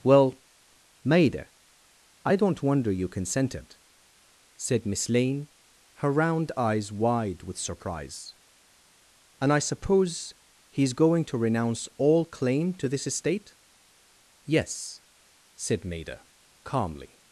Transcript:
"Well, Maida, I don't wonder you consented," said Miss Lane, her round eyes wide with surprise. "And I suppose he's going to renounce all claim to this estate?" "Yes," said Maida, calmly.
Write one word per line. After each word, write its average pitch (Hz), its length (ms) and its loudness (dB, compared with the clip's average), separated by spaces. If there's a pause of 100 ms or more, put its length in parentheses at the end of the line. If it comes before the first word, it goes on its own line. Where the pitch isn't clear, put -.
"Well, 135 320 6 (680)
Maida, 135 460 4 (760)
I 190 100 4
don't 190 280 0
wonder 139 280 2
you 92 160 -2
consented," 98 720 -4 (760)
said - 300 -4
Miss 101 260 -4
Lane, 131 380 0 (460)
her 143 180 -2
round 160 440 0
eyes 107 360 0
wide 110 520 0
with 90 140 -10
surprise. 80 760 -10 (1080)
"And 139 120 2
I 147 60 4
suppose 180 760 -2 (360)
he's 135 240 0
going 165 320 4
to 131 120 -6
renounce 117 500 0 (100)
all 156 280 4
claim 151 480 -2
to 147 140 -6
this 135 200 -4
estate?" - 480 -6 (880)
"Yes," - 580 -4 (540)
said - 280 -4
Maida, 85 380 -10 (420)
calmly. 78 560 -6 (120)